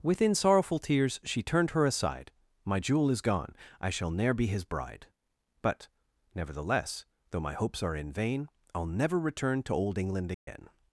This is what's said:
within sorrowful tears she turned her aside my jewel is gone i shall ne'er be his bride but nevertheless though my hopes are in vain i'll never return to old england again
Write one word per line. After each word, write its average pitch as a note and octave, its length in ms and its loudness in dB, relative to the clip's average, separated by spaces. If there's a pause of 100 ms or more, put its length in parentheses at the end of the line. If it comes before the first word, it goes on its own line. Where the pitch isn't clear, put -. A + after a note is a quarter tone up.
within G3 300 4
sorrowful F#3+ 460 4
tears C3+ 440 2
she - 200 -2
turned E3+ 280 2
her D#3 140 4
aside C#2 460 -2 (340)
my G2 140 2
jewel C#3 320 2
is B2 100 2
gone F#2+ 340 0 (280)
i F#2 80 -2
shall F2 220 -2
ne'er A2 220 2
be A#2 140 0
his F#2+ 160 -2
bride B1 440 -8 (540)
but - 280 -2 (440)
nevertheless E2 720 -4 (280)
though E2+ 100 -2
my D2 120 -4
hopes - 300 -4
are E2 140 -2
in D2 160 -8
vain B2 340 -2 (260)
i'll E2+ 120 -2
never C#3 340 0
return C3+ 440 0
to - 100 -2
old F#2+ 240 0
england F#2+ 340 -2
again - 380 -12 (240)